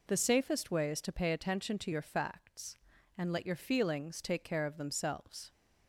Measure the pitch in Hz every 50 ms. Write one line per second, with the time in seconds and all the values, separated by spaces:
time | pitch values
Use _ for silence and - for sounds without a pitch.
0 | _ - 202 180 - - 240 262 262 - - 262 - - 185 160 151 147 151 -
1 | - - - - 180 165 160 160 - 190 190 196 - - 214 196 - 202 156 151
2 | 147 - - 165 143 135 - - _ - _ - - - - _ _ - - -
3 | _ _ _ - 175 175 170 - - 185 180 - - - 262 254 220 170 151 143
4 | 143 165 165 - - - 175 165 _ - 170 156 151 147 147 160 143 143 - -
5 | - 151 - - - - - - - - _ _ _ _ _ _ _